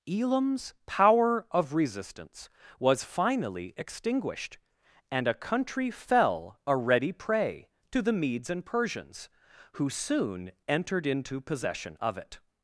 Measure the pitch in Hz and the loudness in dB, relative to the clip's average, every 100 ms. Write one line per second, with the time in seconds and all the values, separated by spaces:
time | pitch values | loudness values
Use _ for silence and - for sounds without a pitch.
0 | - 202 247 262 269 269 - _ - - | -4 -2 2 2 2 -2 -6 _ -8 6
1 | 202 233 233 233 - 175 147 151 143 101 | 6 8 4 0 0 0 2 0 0 -2
2 | 95 - 82 - - _ - - 127 131 | -10 -12 -16 -16 -20 _ -20 0 4 4
3 | - - 196 262 123 90 90 - - - | 0 0 2 2 -2 -6 -8 -10 -12 -6
4 | 226 262 156 80 - - _ _ _ _ | -2 -2 -2 -6 -12 -14 _ _ _ _
5 | _ 131 120 113 - 240 262 - 254 - | _ -2 0 -2 -2 -2 -2 -4 -4 -6
6 | - 247 147 85 87 - - 135 120 123 | 2 4 4 2 -6 -10 0 0 6 4
7 | 147 190 - 220 156 76 - _ _ 262 | 4 -4 -2 0 0 -6 -16 _ _ -2
8 | 220 214 143 120 123 175 - 233 233 107 | 0 0 0 -2 -4 -8 -4 -2 -2 -6
9 | 71 - - _ _ - - - 139 - | -10 -18 -20 _ _ -20 -18 -4 -4 -2
10 | - 294 131 92 92 _ - 147 - 185 | -2 -2 0 -4 -10 _ -2 -2 0 -2
11 | 143 135 131 135 - 143 95 85 - 76 | 0 -2 -4 -8 -6 -4 -4 -6 -10 -4
12 | 113 92 - - _ _ | -4 -4 -12 -20 _ _